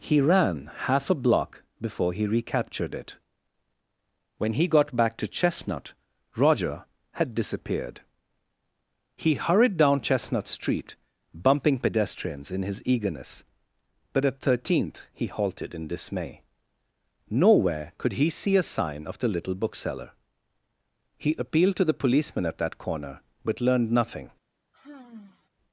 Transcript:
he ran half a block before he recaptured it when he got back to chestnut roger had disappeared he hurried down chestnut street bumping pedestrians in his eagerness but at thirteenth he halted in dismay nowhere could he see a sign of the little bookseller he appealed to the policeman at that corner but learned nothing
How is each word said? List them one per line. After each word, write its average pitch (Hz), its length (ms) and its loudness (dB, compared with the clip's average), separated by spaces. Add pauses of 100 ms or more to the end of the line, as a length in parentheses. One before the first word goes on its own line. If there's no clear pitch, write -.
he 151 180 2
ran 135 520 2 (160)
half 135 240 0
a 180 40 4
block 120 460 2 (180)
before 98 320 -2
he 98 140 -2
recaptured 104 720 -2
it - 220 -12 (1200)
when 110 140 0
he 151 140 2
got 147 280 2
back 117 220 2
to 107 100 -2
chestnut - 680 -2 (420)
roger 107 500 0 (280)
had 127 220 -2
disappeared 87 680 -4 (1120)
he 156 200 2
hurried 202 420 2
down 143 240 4
chestnut 123 460 -2
street - 480 -4 (400)
bumping 139 420 2
pedestrians 92 720 -2
in 95 140 -4
his 101 200 -4
eagerness 104 600 -2 (680)
but 135 140 0
at 135 160 -2
thirteenth 127 720 0
he 117 160 -4
halted 90 460 -4
in 82 140 -6
dismay 82 560 -6 (880)
nowhere 104 680 4
could 110 160 -2
he 147 160 2
see 196 260 0
a 185 140 2
sign 76 360 -4
of 87 140 -10
the 123 80 0
little 92 260 -2
bookseller 85 580 -4 (1080)
he 151 200 0
appealed 170 380 2
to 180 80 2
the 156 160 2
policeman 127 460 2
at 80 120 -2
that 82 200 -2
corner 73 420 -6 (240)
but 113 160 -2
learned 123 320 2
nothing 113 400 0 (1400)